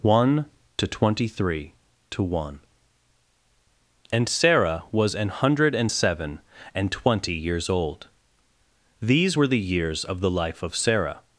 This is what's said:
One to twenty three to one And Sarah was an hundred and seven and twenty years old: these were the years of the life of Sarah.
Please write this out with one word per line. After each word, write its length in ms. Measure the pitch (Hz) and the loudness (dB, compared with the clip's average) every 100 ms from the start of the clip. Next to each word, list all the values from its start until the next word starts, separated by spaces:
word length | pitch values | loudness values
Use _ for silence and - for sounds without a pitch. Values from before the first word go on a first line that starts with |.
One 460 | 110 110 123 151 147 _ _ - | 6 6 4 2 -2 _ _ -6
to 100 | 98 | -6
twenty 480 | - 107 110 113 | 0 0 0 -4
three 400 | - 92 80 76 _ _ _ _ | -2 -2 -2 -8 _ _ _ _
to 140 | - | -4
one 380 | 92 85 76 71 _ _ _ _ _ _ _ _ _ _ _ _ _ _ - | -2 -2 -4 -12 _ _ _ _ _ _ _ _ _ _ _ _ _ _ -4
And 160 | 120 120 | -2 0
Sarah 540 | - 165 160 87 80 - | 2 4 4 2 -2 -2
was 220 | 107 107 | 0 0
an 160 | 98 104 | 0 -6
hundred 460 | - 135 147 151 | 0 0 4 2
and 160 | 117 113 | 2 -2
seven 500 | - 101 82 78 76 _ - - | 0 0 0 -6 -10 _ -20 -10
and 160 | 95 98 | -4 -4
twenty 440 | - 127 107 - | 0 2 2 -2
years 340 | 82 82 85 82 | -4 -2 -4 -2
old: 400 | 92 78 - - _ _ _ _ _ _ _ _ _ | -2 -2 -6 -20 _ _ _ _ _ _ _ _ _
these 360 | 110 139 185 | 2 4 4
were 120 | 147 139 | 2 2
the 200 | 127 95 | 2 0
years 380 | 90 82 78 | -2 -2 -4
of 160 | - 92 | -6 -2
the 120 | 95 | 0
life 320 | 90 82 - | 0 -2 -6
of 120 | 85 | -8
Sarah. 460 | - - 110 78 73 _ | -2 0 0 -2 -8 _